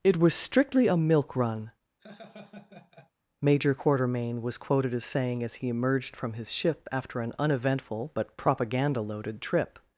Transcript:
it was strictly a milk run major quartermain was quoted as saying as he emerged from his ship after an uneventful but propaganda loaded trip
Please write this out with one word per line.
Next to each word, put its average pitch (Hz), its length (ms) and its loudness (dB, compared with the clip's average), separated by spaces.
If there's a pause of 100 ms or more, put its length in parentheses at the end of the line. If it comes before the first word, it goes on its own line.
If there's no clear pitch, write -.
it 190 140 4
was 165 160 6
strictly 254 540 2
a 180 100 4
milk 156 380 4
run 110 380 -2 (1700)
major 143 320 4
quartermain 123 680 0
was 117 160 -6
quoted 131 360 -2
as 120 120 -4
saying 123 360 -2
as 117 140 -6
he 127 140 -6
emerged 127 480 -2
from 117 160 -8
his 113 180 -10
ship - 400 -4
after 127 300 -6
an 117 180 -6
uneventful 135 720 -2
but - 220 -4
propaganda 127 680 0
loaded 107 400 -6
trip - 380 -2 (180)